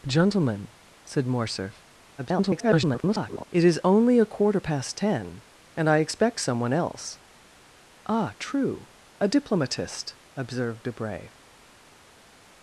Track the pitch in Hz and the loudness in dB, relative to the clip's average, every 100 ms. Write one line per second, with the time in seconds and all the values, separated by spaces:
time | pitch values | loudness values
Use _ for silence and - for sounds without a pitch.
0 | 139 143 190 202 139 101 101 - - - | 2 4 4 4 0 -2 -10 -18 -20 -20
1 | - 151 127 127 110 - 95 - - - | -4 -2 0 -2 -2 -4 -8 -10 -20 -20
2 | - - 131 180 196 180 233 170 147 120 | -20 -14 -4 0 0 0 2 4 2 0
3 | 180 214 113 - - 170 170 156 180 202 | 0 -2 -4 -10 -2 4 4 4 4 4
4 | 240 240 214 - 208 202 - 143 - - | 6 4 2 2 0 2 -2 -4 -4 -4
5 | 208 147 90 92 - - - - 156 156 | -2 -2 -4 -14 -20 -20 -12 0 2 4
6 | 156 - 226 - - 120 120 147 165 - | 2 0 -2 0 -2 0 0 0 0 -6
7 | - - - - - - - - - - | -14 -14 -20 -20 -20 -20 -20 -20 -20 -16
8 | - 226 147 - - 277 220 98 - - | -4 -2 -2 -6 -6 -2 -2 -4 -12 -20
9 | - - 202 285 - 196 131 - 87 - | -20 -4 0 0 2 0 0 -4 -6 -8
10 | - - - - 120 123 120 113 127 113 | -14 -16 -16 -10 -8 -4 -4 -4 -10 -6
11 | 110 95 - - - - - - - - | -6 -8 -12 -20 -20 -20 -20 -20 -20 -20
12 | - - - - - - | -20 -20 -20 -20 -20 -20